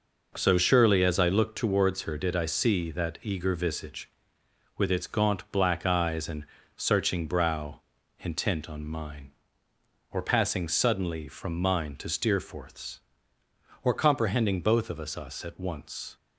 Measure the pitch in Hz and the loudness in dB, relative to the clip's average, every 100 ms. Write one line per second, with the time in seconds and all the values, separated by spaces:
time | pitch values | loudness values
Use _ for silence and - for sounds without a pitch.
0 | _ _ _ - - 90 - 131 113 98 | _ _ _ -2 2 4 6 6 6 6
1 | 90 87 87 98 107 - 110 98 95 92 | 4 4 4 4 0 -2 0 2 2 0
2 | - 76 92 85 80 - 120 95 82 80 | -6 -2 -2 -2 -2 0 0 2 -2 -2
3 | 82 - 107 95 92 85 85 - 76 - | -4 -4 -6 -2 0 0 -2 -2 -10 -14
4 | - _ _ _ _ _ _ - 95 90 | -16 _ _ _ _ _ _ -4 0 0
5 | - - 107 98 - 98 92 85 92 90 | 0 0 2 0 -2 0 2 2 0 2
6 | 85 80 78 78 73 - _ - - 101 | 0 -2 -4 -8 -10 -20 _ -10 0 0
7 | - 90 80 87 85 78 73 - _ _ | 2 -2 0 2 2 0 -6 -12 _ _
8 | _ _ 90 78 113 82 76 76 76 80 | _ _ -6 -2 -2 -2 -4 -8 -6 -6
9 | 76 73 69 _ _ _ _ _ _ _ | -8 -10 -14 _ _ _ _ _ _ _
10 | _ 92 - 120 104 98 85 - 123 98 | _ -6 0 2 2 -2 -2 0 0 0
11 | 90 82 73 - 90 85 95 90 76 73 | -2 -4 -8 -8 -6 0 2 0 -2 -8
12 | - - 113 98 - 73 67 - - - | -8 -2 0 0 -2 -12 -14 -16 -16 -16
13 | _ _ _ _ _ _ _ - 123 120 | _ _ _ _ _ _ _ -2 0 4
14 | 151 135 107 117 107 95 92 117 - 78 | 4 4 2 2 2 2 2 2 0 -8
15 | 78 - 71 - 85 - 92 76 - - | -6 -8 -10 -10 -12 -6 -6 -6 -10 -14
16 | - - _ | -14 -16 _